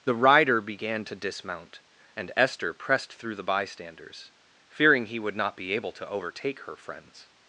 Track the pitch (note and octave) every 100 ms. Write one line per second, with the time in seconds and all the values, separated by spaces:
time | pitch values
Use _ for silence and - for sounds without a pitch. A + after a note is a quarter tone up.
0 | - A#2 C3 D3 D3 A2+ G#2 G2+ A2 A2
1 | G#2 G2 G2 - G2 E2+ E2+ - _ _
2 | _ - F#2 - B2+ - F2 D#2 - C3+
3 | - - A#2 G2+ F#2 F#2+ G2 - E2+ D#2+
4 | - - - _ _ _ _ - D3+ C3+
5 | G#2+ A#2 G#2+ G2+ G2+ - F#2 G#2+ G#2+ -
6 | - G2+ F2 - C3+ - - D#2 - D#2
7 | D#2+ - - _